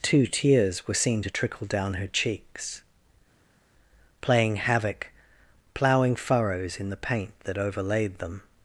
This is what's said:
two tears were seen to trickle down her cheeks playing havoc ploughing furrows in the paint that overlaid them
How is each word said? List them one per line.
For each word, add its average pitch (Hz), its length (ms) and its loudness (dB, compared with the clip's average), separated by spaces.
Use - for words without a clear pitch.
two 139 240 4
tears 113 600 2
were 107 80 -2
seen 113 260 0
to 101 80 -4
trickle - 380 -4
down 98 280 -2
her 92 120 -6
cheeks - 760 -6
playing 113 340 2
havoc 110 520 -2
ploughing 131 400 4
furrows 98 640 -2
in 98 120 -6
the 98 60 -6
paint 104 380 -6
that 95 140 -4
overlaid 101 600 -2
them 92 220 -8